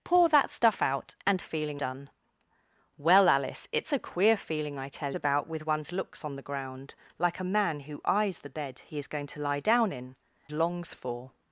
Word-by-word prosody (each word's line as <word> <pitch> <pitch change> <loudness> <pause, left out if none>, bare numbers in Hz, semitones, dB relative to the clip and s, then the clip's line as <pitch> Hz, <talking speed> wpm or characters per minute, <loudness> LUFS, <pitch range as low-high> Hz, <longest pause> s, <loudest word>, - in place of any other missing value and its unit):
"Pour 350 0 +6
that 295 -3 +5
stuff 230 -3 +3
out 135 0 -1
and 195 -3 +3
feeling 150 -3 -4
done.... 140 0 -5 0.9
Well, 180 +5 +7
Alice, 135 -1 +1
it's 300 - 0
a 275 - +3
queer 215 +5 +3
feeling, 150 -6 -4
I 135 +1 -5
tell 140 0 -4
about 145 +1 0
with 160 -1 -6
one's 155 +1 -1
looks 185 -3 -5
on 145 -2 -4
the 140 - -8
ground, 135 -1 -7 0.2
like 175 +1 0
a - - -3
man 185 -5 +1
who 145 +1 -10
eyes 205 -4 +1
the 145 - -11
bed 140 -4 -6
he 150 - -9
is 145 - -2
going 145 -1 -4
to 150 - -7
lie 145 0 0
down 225 +2 +4
in, 130 0 -9 0.4
longs 170 +2 -1
for. 125 0 -7
150 Hz, 200 wpm, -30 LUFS, 140-185 Hz, 0.9 s, Well